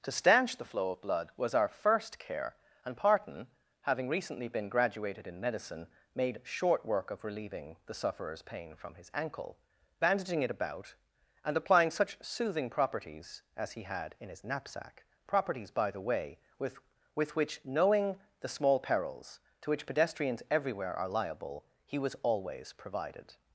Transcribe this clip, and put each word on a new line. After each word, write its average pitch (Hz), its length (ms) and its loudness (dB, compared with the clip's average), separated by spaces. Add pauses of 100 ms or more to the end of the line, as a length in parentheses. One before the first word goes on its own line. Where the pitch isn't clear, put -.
To - 80 -4
stanch 233 460 6
the 123 80 -8
flow 95 260 -2
of 90 120 -4
blood 85 340 0
was 120 180 0
our 107 140 6
first - 520 0
care, - 360 -6 (300)
and 127 120 -6
Parton, 123 520 2 (320)
having 127 280 0
recently 139 380 -2
been 110 220 -4
graduated 104 580 0
in 90 140 -10
medicine, 101 480 -6 (260)
made 127 300 -2
short - 420 0
work 104 240 0
of 101 140 -8
relieving 98 540 -8 (100)
the 110 60 -8
sufferer's 92 500 -4
pain 82 320 -12
from 87 180 -12
his 90 180 -20
ankle, - 440 -6 (420)
bandaging 180 440 2
it 120 80 2
about 90 460 -4 (500)
and 147 100 0
applying 165 340 6
such - 300 0
soothing 160 480 -2
properties 98 760 -2 (140)
as 107 160 -4
he 110 120 -10
had 87 360 -6
in 113 80 -10
his 85 160 -12
knapsack - 600 -8 (220)
properties, 170 440 0
by 107 200 0
the 98 100 -8
way, 95 380 -2 (200)
with 135 200 -4 (360)
with 151 200 0
which, 151 300 0
knowing 190 540 4 (240)
the 135 80 -6
small 139 280 4
perils 87 600 -2 (220)
to - 80 -4
which 147 160 0
pedestrians 143 640 0
everywhere 107 440 0
are 92 140 -2
liable, 80 560 -2 (220)
he 147 120 -4
was 135 240 0
always 92 520 -2
provided. - 640 -8 (200)